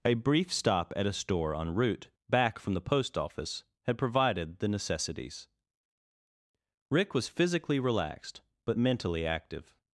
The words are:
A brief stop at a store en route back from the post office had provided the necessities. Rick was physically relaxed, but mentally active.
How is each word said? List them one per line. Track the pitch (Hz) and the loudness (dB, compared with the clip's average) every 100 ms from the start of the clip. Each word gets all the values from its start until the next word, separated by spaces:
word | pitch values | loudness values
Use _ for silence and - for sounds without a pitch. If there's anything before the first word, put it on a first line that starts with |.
A | 120 | 2
brief | 120 123 156 180 | 2 4 2 2
stop | - 113 92 85 | 0 2 2 0
at | - | -2
a | 101 | -2
store | 95 - 92 78 | -2 -2 0 0
en | 76 82 | -2 -2
route | 90 123 90 - _ - | 0 0 0 -8 _ 0
back | 123 117 - | 2 2 0
from | - | -2
the | 92 | -2
post | - 143 123 82 | 0 0 0 -4
office | 76 - 78 - _ _ | -4 -6 -8 -8 _ _
had | - 117 | -6 -2
provided | 127 127 131 90 80 87 | 0 2 2 0 -6 -4
the | 104 | -2
necessities. | 101 - 80 - - 64 - - _ _ _ _ _ _ _ _ _ _ _ _ _ _ | -2 -2 -4 -4 -6 -10 -12 -20 _ _ _ _ _ _ _ _ _ _ _ _ _ _
Rick | 151 202 | 0 2
was | 131 - | -2 -2
physically | - 175 175 - 143 | 0 0 0 0 0
relaxed, | 127 110 78 - - - _ _ | 2 0 0 -6 -14 -18 _ _
but | - 113 | -2 2
mentally | 123 123 95 82 80 | 2 2 0 0 0
active. | 80 _ 71 - _ _ | -2 _ -12 -12 _ _